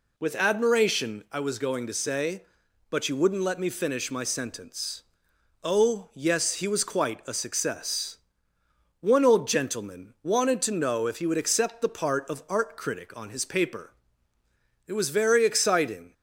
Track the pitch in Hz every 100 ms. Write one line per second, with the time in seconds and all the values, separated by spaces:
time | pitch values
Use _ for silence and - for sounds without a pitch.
0 | _ _ 160 110 202 214 233 233 214 -
1 | 120 107 - 143 139 120 135 127 117 110
2 | 143 139 151 190 _ _ _ _ _ 151
3 | - 135 185 196 185 180 180 - 160 127
4 | - 127 120 - 120 - 87 - - -
5 | _ _ _ _ _ _ 160 202 226 214
6 | 180 135 156 170 - - 190 208 - 185
7 | 135 110 - - 117 - 151 101 - -
8 | - - _ _ _ _ _ _ _ _
9 | 180 269 269 214 135 156 135 120 101 90
10 | 92 _ 156 226 254 254 - 196 135 117
11 | 117 113 170 160 151 - 226 - - -
12 | 151 135 - 143 - 202 226 - - 92
13 | 90 117 104 127 - 185 175 101 82 _
14 | _ _ _ _ _ _ _ _ - 208
15 | 156 175 220 233 220 214 214 180 143 92
16 | 87 _